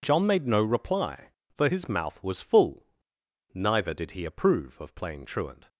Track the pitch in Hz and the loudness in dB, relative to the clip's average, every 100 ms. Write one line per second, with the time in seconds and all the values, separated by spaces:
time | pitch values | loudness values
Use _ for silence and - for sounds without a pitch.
0 | - 156 202 196 131 107 107 117 - 196 | 2 2 4 0 2 2 2 0 0 -2
1 | 110 67 - _ _ - 147 185 170 92 | -2 -8 -20 _ _ 0 0 0 -2 -4
2 | 78 - 95 92 - 226 107 - _ _ | -4 -6 -6 -6 4 6 6 -2 _ _
3 | _ _ _ _ _ 92 101 110 85 78 | _ _ _ _ _ -2 0 2 0 -6
4 | 82 95 82 - 196 120 65 - 76 - | -6 -6 -10 0 2 2 -4 -14 -16 -8
5 | 90 73 67 - 76 64 - | -8 -8 -8 -6 -6 -10 -20